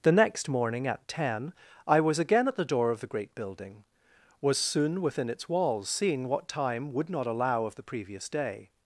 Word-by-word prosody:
The 160 - +8
next 215 -3 +5
morning 120 0 0
at 130 +1 -4
ten, 140 0 -3 0.3
I 155 +1 +7
was 155 0 +3
again 220 +9 +5
at 270 - 0
the 185 - -1
door 120 -5 +2
of 115 -1 -2
the - - -10
great 100 -1 -6
building; 100 +1 -10 0.6
was 140 -1 +3
soon 155 +7 +2
within 140 -5 -1
its 120 - -6
walls 170 - 0
seeing 145 -11 +1
what 145 +3 -2
time 135 -1 -3
would 150 +8 -3
not 130 -8 -2
allow 115 0 +1
of 110 - -7
the - - -14
previous 105 -5 -8
day. - - -5
135 Hz, 205 wpm, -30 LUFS, 115-160 Hz, 0.6 s, The